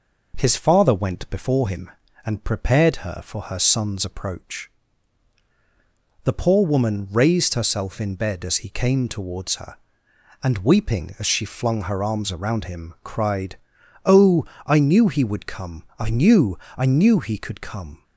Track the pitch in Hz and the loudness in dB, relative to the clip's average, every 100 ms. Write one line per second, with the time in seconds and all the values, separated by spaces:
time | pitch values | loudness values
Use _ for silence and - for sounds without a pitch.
0 | _ _ _ - 123 - - 180 175 98 | _ _ _ -2 0 2 4 4 4 2
1 | 98 90 - - - 131 107 90 90 - | -2 -4 -8 -8 -2 -2 -2 -6 -10 -20
2 | _ _ - 107 - 113 - 135 165 - | _ _ -8 -6 -4 -2 2 4 2 0
3 | 90 - - 101 - 92 - 117 104 95 | -10 -12 -12 -12 -10 -2 0 2 -2 -4
4 | 92 - 98 87 _ - - _ _ _ | -6 -4 -8 -8 _ -14 -14 _ _ _
5 | _ _ _ _ _ _ _ _ _ _ | _ _ _ _ _ _ _ _ _ _
6 | _ _ - - 175 196 180 147 117 101 | _ _ -4 0 2 2 4 2 2 -2
7 | 98 104 147 180 - 120 110 107 98 - | -2 2 4 4 0 0 0 0 -4 -6
8 | 104 95 107 90 90 - 98 - 123 131 | -6 -4 -4 -4 -4 -4 -4 -2 0 0
9 | 120 - 92 90 92 - - - _ _ | -2 -6 -8 -8 -6 -6 -8 -18 _ _
10 | _ _ _ - 131 107 98 202 208 104 | _ _ _ -4 -2 0 2 2 2 -4
11 | 78 92 - - 104 - 117 113 98 98 | -6 -6 -4 -4 -6 -4 -4 -2 -4 -4
12 | 101 110 101 87 101 113 95 87 82 - | -2 -2 -4 -6 -4 -4 -6 -12 -14 -16
13 | - - 107 101 95 - _ _ _ - | -12 -4 -2 -2 -6 -12 _ _ _ -4
14 | - 190 196 175 - - - 151 143 190 | 6 8 8 4 -2 -14 0 4 6 4
15 | 220 143 113 101 - - 90 82 - - | 4 2 -2 -2 -6 -10 -10 -12 -18 -4
16 | 110 117 180 226 113 85 - - 131 135 | -2 4 6 6 4 -2 -12 -2 2 4
17 | 220 214 - 110 - 104 - 104 82 76 | 4 2 0 -8 -8 -12 -10 -10 -12 -16
18 | _ | _